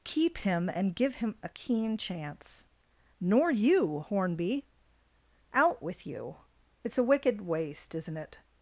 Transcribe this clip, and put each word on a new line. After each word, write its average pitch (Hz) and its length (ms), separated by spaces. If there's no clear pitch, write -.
Keep 330 360
him 180 340
and 180 220
give 254 200
him 220 280
a 180 60
keen 220 500
chance. - 680
Nor 247 320
you, 208 560
Hornby! 185 580
Out 339 280
with 170 240
you! 131 300
It's - 140
a 254 60
wicked 247 380
waste, 160 540
isn't 160 220
it? - 220